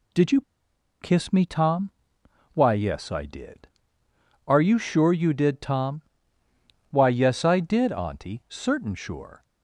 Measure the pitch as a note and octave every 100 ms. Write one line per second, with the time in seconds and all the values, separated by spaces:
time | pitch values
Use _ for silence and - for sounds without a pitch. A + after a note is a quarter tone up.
0 | _ - F3+ C#4 _ _ _ _ _ _
1 | - F3 - F#3+ F3+ - D#3+ E3+ G3 _
2 | _ _ _ _ _ - C3 G#2+ G2+ D#2
3 | - D#2+ D2 C#2 B1 - - _ _ _
4 | _ _ _ _ - C#3+ E3+ A#3 - D#3+
5 | D#3+ F3 E3 C#3 D3 C#3+ - C3+ C3 D3+
6 | _ _ _ _ _ _ _ _ _ C#3
7 | C3 B2 C3 B2 E3 F#3 E3 A3 B3+ F2+
8 | F2 D2 F2 G#2+ _ - - C#4+ C#3 F#2
9 | - C#3 - - _ _